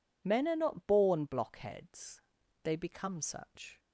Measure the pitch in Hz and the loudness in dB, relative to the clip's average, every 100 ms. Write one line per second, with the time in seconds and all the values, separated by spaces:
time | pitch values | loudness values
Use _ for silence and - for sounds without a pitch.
0 | _ _ 185 226 311 320 320 - - 208 | _ _ 0 2 2 0 -2 -4 4 6
1 | 196 170 147 127 - - 107 - - - | 6 4 0 -2 -4 -6 -12 -12 -16 -18
2 | - - _ _ _ _ 160 160 170 - | -18 -18 _ _ _ _ -4 -4 -4 -8
3 | 190 175 - - - - - - _ | -8 -6 -8 -8 -14 -18 -18 -18 _